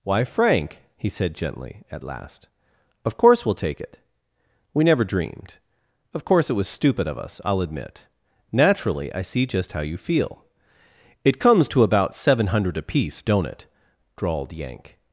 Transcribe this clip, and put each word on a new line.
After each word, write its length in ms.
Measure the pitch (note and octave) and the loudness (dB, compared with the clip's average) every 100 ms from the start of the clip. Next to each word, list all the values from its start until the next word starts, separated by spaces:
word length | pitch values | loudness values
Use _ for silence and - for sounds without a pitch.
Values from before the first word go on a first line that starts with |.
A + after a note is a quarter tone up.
"Why, 200 | G2 G2 | 0 -2
Frank," 600 | B2 - A#3 A#2 D2 - _ _ | 0 0 2 2 -2 -12 _ _
he 120 | G#2 | -6
said 260 | - F2+ | -2 -4
gently, 480 | D#2 D#2 B1 B1+ G#2+ - | -2 -8 -6 -14 -16 -16
at 120 | D#2 | -14
last, 440 | C2+ B1+ - - - _ _ _ _ _ | -12 -12 -14 -20 -20 _ _ _ _ _
"of 120 | A2+ - | -8 4
course 280 | A#3 A#3+ | 6 6
we'll 100 | A#2 | 2
take 240 | F#2+ D#2+ C#2+ | -2 -4 -6
it 160 | - - _ _ _ _ _ _ _ | -12 -16 _ _ _ _ _ _ _
we 100 | D3 | 2
never 200 | E3 D3 | 4 4
dreamed 540 | G2+ F#2+ D#2+ G1+ - - _ _ _ _ _ | 2 0 -2 -8 -18 -20 _ _ _ _ _
of 120 | D#3+ | -12
course 240 | - F#3 D3 | 2 2 2
it 40 | |
was 140 | A2 F#2 | -2 -2
stupid 400 | - C#3+ B2+ D2+ | 2 2 2 -4
of 100 | A#1+ | -6
us, 220 | - - | -10 -8
I'll 160 | F#2+ G2 | -2 -2
admit. 460 | E2+ D2+ A1+ - _ _ _ _ _ | -2 -6 -10 -16 _ _ _ _ _
Naturally, 640 | A2+ D#3+ G3 G#2+ C#2+ C#2+ | 2 2 2 -2 -4 -6
I 80 | F#2 | -8
see 240 | F#2+ B2 | -4 -2
just 260 | B2+ F#2+ - | 0 -2 -4
how 80 | D#2+ | -6
you 160 | D2+ E2+ | -6 -6
feel" 480 | - E3 G2 - _ _ _ _ _ _ _ _ | -2 0 0 -6 _ _ _ _ _ _ _ _
"It 160 | C3+ - | 0 4
comes 300 | A#3+ A3 C#3+ | 4 6 4
to 140 | C3+ | 4
about 320 | G#2+ G#2 F#2+ | 4 4 0
seven 320 | - - B2 G2+ | 0 0 2 2
hundred 300 | G#2+ F#2 D#2+ | 0 0 -4
apiece, 440 | - D3 E2 - | -4 -2 -2 -6
don't 240 | - G#2 | -2 0
it?" 220 | D2 - - _ _ _ _ | 0 -8 -20 _ _ _ _
drawled 380 | - F#2 D#2+ C2+ | -6 -4 -4 -6
Yank. 460 | D#2+ C#2 B1 - _ _ | -10 -12 -12 -20 _ _